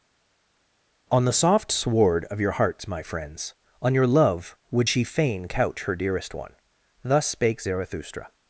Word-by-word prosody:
On 125 0 +4
the 125 - +2
soft 190 - +4
sward 110 -9 +3
of 100 - -9
your 100 -2 0
hearts, - - -1
my - - -7
friends! 80 0 -8 0.3
on 125 +2 +1
your 130 0 +4
love, 120 - +2
would 120 0 +2
she 125 -1 +3
fain 115 - -2
couch - - -2
her 100 - -2
dearest 95 +1 -4
one! - - -11 0.5
Thus 145 +3 +2
spake 115 -6 0
Zarathustra. 95 -1 -7
115 Hz, 155 wpm, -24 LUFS, 95-130 Hz, 0.5 s, On